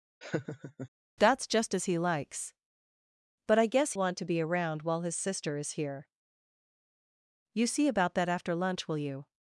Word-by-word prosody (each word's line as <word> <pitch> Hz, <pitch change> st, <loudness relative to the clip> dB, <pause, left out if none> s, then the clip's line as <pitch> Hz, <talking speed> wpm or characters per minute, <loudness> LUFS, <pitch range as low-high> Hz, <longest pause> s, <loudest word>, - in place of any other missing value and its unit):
"That's 235 Hz, +5 st, +5 dB
just 220 Hz, -2 st, +2 dB
as 185 Hz, -, 0 dB
he 180 Hz, -4 st, 0 dB
likes. 170 Hz, -5 st, -2 dB, 0.9 s
But 220 Hz, 0 st, +6 dB
I 225 Hz, -, +6 dB
guess 270 Hz, +6 st, +3 dB
want 185 Hz, -1 st, -1 dB
to 185 Hz, -, -5 dB
be 170 Hz, -2 st, 0 dB
around 160 Hz, -2 st, -1 dB
while 165 Hz, 0 st, -1 dB
his 170 Hz, -2 st, -3 dB
sister 170 Hz, -6 st, -3 dB
is 145 Hz, 0 st, -4 dB
here. 140 Hz, -2 st, -6 dB, 1.5 s
You 235 Hz, +3 st, +3 dB
see 295 Hz, +4 st, +3 dB
about 185 Hz, -8 st, +2 dB
that 180 Hz, -2 st, +1 dB
after 175 Hz, 0 st, -1 dB
lunch, 185 Hz, +1 st, -2 dB
will 160 Hz, -2 st, -3 dB
you?" 140 Hz, -1 st, -6 dB
175 Hz, 160 wpm, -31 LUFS, 160-205 Hz, 1.5 s, But